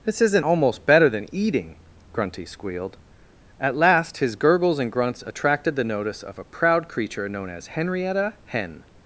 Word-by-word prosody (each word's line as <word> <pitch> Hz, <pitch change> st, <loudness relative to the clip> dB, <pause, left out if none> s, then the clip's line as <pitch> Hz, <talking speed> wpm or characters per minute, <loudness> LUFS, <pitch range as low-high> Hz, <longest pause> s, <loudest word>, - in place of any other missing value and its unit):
"This 220 Hz, -1 st, -3 dB
isn't 200 Hz, -7 st, +4 dB
almost 150 Hz, -6 st, +1 dB
better 160 Hz, +3 st, +8 dB
than 105 Hz, -1 st, -6 dB
eating," 180 Hz, -, -2 dB, 0.3 s
Grunty -, -, -5 dB
squealed. 95 Hz, -1 st, -9 dB, 0.6 s
At 135 Hz, -1 st, -1 dB
last 165 Hz, 0 st, +4 dB
his 125 Hz, -6 st, -1 dB
gurgles 170 Hz, +1 st, +3 dB
and 120 Hz, -4 st, -2 dB
grunts 125 Hz, 0 st, -2 dB
attracted 145 Hz, +1 st, -1 dB
the 130 Hz, -, 0 dB
notice 105 Hz, -1 st, -5 dB
of 100 Hz, -, -14 dB
a -, -, -12 dB
proud 165 Hz, 0 st, +1 dB
creature 105 Hz, -7 st, -5 dB
known 100 Hz, -2 st, -8 dB
as 85 Hz, -1 st, -13 dB
Henrietta 185 Hz, +5 st, -3 dB
Hen. 100 Hz, -10 st, -7 dB
145 Hz, 165 wpm, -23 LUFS, 105-170 Hz, 0.6 s, better